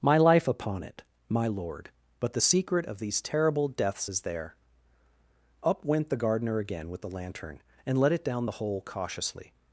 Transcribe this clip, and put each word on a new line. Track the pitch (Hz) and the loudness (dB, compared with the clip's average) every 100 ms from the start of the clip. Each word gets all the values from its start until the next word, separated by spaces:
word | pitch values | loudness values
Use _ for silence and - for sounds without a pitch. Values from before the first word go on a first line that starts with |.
My | 139 156 | 6 6
life | 160 165 139 | 8 6 4
upon | - 110 95 | -2 -4 -6
it, | 78 - _ _ _ | -8 -14 _ _ _
my | 113 113 | 0 0
lord, | 98 85 73 - _ _ _ | -2 -6 -8 -14 _ _ _
but | 117 | -4
the | 120 | 0
secret | - 180 185 175 170 | 4 2 2 -2 -2
of | 101 | -6
these | 107 - | -4 -6
terrible | - 151 156 147 143 | -2 2 2 2 -2
deaths | 127 101 - - | 0 -2 -2 -8
is | 92 | -6
there." | 95 85 82 _ _ _ _ _ _ _ _ _ _ _ | -6 -6 -8 _ _ _ _ _ _ _ _ _ _ _
Up | 160 - | -2 0
went | 143 151 151 | 0 0 2
the | 120 | 0
gardener | 113 113 117 110 | 2 0 0 -2
again | 101 87 82 | -2 -6 -6
with | 90 | -8
the | 98 | -8
lantern, | 92 90 - 82 71 _ _ | -8 -8 -10 -12 -14 _ _
and | - 131 | -2 4
let | 139 | 4
it | 170 | 2
down | 143 123 | -2 -2
the | 117 | -4
hole | - 107 98 | -4 -4 -4
cautiously. | - 104 90 - - - - _ _ | -6 -6 -6 -6 -8 -10 -20 _ _